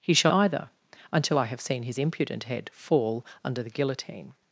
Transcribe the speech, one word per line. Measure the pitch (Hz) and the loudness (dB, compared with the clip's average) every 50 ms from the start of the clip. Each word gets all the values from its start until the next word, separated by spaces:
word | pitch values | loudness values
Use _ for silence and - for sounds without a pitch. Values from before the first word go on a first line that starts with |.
he | _ - 165 | _ 4 4
shall | - - 165 | 6 6 6
either, | 147 190 208 196 156 - - - _ _ _ _ - - - - | 6 6 4 2 0 -2 -6 -8 _ _ _ _ -20 -20 -10 -2
until | - 156 147 - 156 139 | 0 0 2 2 2 2
I | 123 | 2
have | 110 127 117 | 0 -6 -10
seen | - - 135 123 117 | -4 -4 -4 -4 -4
his | 123 117 131 | -4 -2 -2
impudent | 139 165 - - 143 - 117 113 - | -2 -2 0 -2 -4 -4 -4 -8 -6
head | 117 123 - - - _ | -6 -8 -8 -8 -12 _
fall | - - - 165 143 113 110 113 120 - - - - - | -18 -2 2 2 2 4 2 -2 -4 -6 -12 -20 -8 -6
under | 139 127 123 | -4 -4 -4
the | 117 113 | -6 -6
guillotine." | - - 143 135 135 - - - - 101 71 - 135 _ _ _ | -4 -2 -2 -2 -2 -6 -10 -12 -14 -14 -16 -16 -20 _ _ _